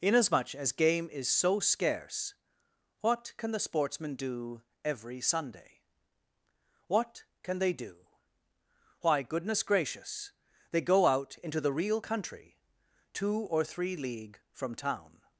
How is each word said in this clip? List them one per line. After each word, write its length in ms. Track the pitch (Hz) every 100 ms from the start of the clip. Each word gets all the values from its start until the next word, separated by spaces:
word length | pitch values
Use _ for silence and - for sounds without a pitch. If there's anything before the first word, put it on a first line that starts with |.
Inasmuch 540 | 185 240 - 143 120
as 160 | 135 139
game 380 | - 160 170 170
is 180 | 147 127
so 300 | - 180 202
scarce, 720 | - - 165 101 73 - - - _ _ _ _ _ _
what 320 | 220 240 - -
can 140 | 226
the 80 | 220
sportsmen 560 | - 160 143 - 156
do 480 | 135 131 123 120 117 _ _
every 380 | 151 123 113 127
Sunday? 600 | - 165 143 - - _ _ _ _ _ _ _ _ _ _ _ _
What 360 | 202 233 - - _
can 160 | - 185
they 160 | 190
do? 340 | 147 110 87 90 _ _ _ _ _ _ _ _ _
Why, 200 | 165 147
goodness 400 | 127 165 175 208
gracious! 680 | - 202 147 - - - - _ _ _ _
they 100 | 165
go 260 | 135 190 165
out 300 | 135 139 -
into 160 | 165 156
the 120 | 143
real 280 | 139 202 214
country 600 | - 220 - 87 76 _ _ _ _ _ _
two 260 | - 202 214 220
or 140 | 160
three 320 | 156 - 185
league 440 | 175 131 117 107 104 _
from 240 | - 127 117
town. 440 | 143 113 80 - _